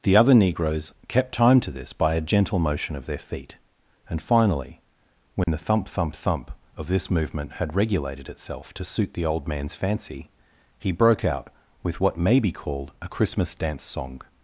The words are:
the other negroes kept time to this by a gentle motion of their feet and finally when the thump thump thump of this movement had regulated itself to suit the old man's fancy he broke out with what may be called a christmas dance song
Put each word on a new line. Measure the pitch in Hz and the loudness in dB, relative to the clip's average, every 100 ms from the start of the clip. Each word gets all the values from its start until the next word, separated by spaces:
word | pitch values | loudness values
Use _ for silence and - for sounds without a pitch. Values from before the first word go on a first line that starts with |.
the | 101 98 | 6 6
other | 117 | 8
negroes | 123 95 85 78 78 - - - | 8 6 2 0 -2 -6 -14 -2
kept | 127 - | -2 -2
time | - 120 131 | 2 6 6
to | - | 4
this | 67 64 | -10 -12
by | - 80 | -2 0
a | 80 | 0
gentle | 80 101 98 95 | 2 2 2 2
motion | 80 73 - | 0 0 -4
of | 73 | -8
their | 65 73 | -6 -8
feet | - 76 69 - _ _ _ _ - | -8 -12 -12 -20 _ _ _ _ -8
and | 82 | -8
finally | - 117 110 76 65 - _ _ _ _ _ | 0 2 4 0 -4 -16 _ _ _ _ _
when | - 85 | -2 -2
the | 80 | -2
thump | - 110 98 | 0 -2 -2
thump | - 82 | -4 -4
thump | - 98 76 62 - _ - | -2 -2 -2 -6 -16 _ -12
of | 78 | -2
this | 92 - | -2 2
movement | 85 78 80 71 | 0 0 -4 -8
had | - 80 87 | -6 -2 0
regulated | 113 92 69 69 67 | 0 0 -2 -8 -12
itself | - - 67 - | -12 -10 -10 -12
to | - | -10
suit | 90 - 101 | -6 -2 -2
the | - 82 | -2 -2
old | 80 76 | -2 -2
man's | 73 71 - | -4 -6 -4
fancy | 98 113 - 69 71 _ _ _ _ _ | -2 -2 -6 -12 -14 _ _ _ _ _
he | 98 | -4
broke | 87 117 113 87 | 2 4 4 0
out | 67 - _ _ _ | -2 -8 _ _ _
with | 90 - | -6 0
what | 95 - | 0 2
may | 87 131 | 2 4
be | 107 | 2
called | - - 69 69 _ | -4 -6 -6 -8 _
a | 80 | -12
christmas | - 110 - 87 | -2 0 0 -2
dance | - 80 73 | -2 -4 -4
song | - - 65 65 - _ | -6 -6 -6 -12 -16 _